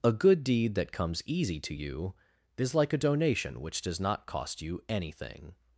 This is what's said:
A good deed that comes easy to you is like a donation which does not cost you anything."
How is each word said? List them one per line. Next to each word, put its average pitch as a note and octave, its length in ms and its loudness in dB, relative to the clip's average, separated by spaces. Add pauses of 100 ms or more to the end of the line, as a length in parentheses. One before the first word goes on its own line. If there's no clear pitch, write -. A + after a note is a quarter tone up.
A A#2+ 80 8
good E3 320 6
deed A#2 320 2
that F2+ 160 0
comes E2 340 -2
easy A2 340 -2
to D2+ 160 -6
you D2 420 -6 (420)
is C3 180 -2
like D3 180 4
a D#3 40 0
donation C#3+ 640 0
which D#2 200 -6
does E2+ 180 -4
not F#2+ 280 -2
cost - 340 -6
you E2 260 -6
anything." E2 680 -8 (220)